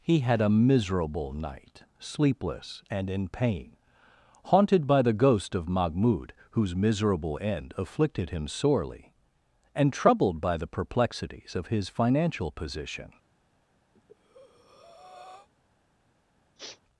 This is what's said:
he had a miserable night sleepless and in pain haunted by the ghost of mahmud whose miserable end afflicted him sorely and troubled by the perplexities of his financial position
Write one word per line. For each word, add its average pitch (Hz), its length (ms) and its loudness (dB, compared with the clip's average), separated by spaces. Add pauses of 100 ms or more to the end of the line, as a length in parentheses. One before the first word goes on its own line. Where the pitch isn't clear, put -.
he 165 180 2
had 120 200 2
a 107 80 4
miserable 92 800 2
night 73 520 -12 (140)
sleepless - 880 -4
and 98 220 -4
in 95 180 -4
pain 95 480 -4 (720)
haunted 190 400 4
by 139 160 4
the 120 100 4
ghost 113 420 2
of 85 140 -4
mahmud 90 640 0 (200)
whose 101 220 0
miserable 98 680 0
end 90 340 -6
afflicted 98 540 -4
him 76 180 -6
sorely 82 640 -4 (640)
and 143 180 2
troubled 131 480 2
by 87 160 0
the 80 100 -6
perplexities - 880 -4
of 87 120 -6
his 104 240 -4
financial 123 600 0
position - 600 -12 (4000)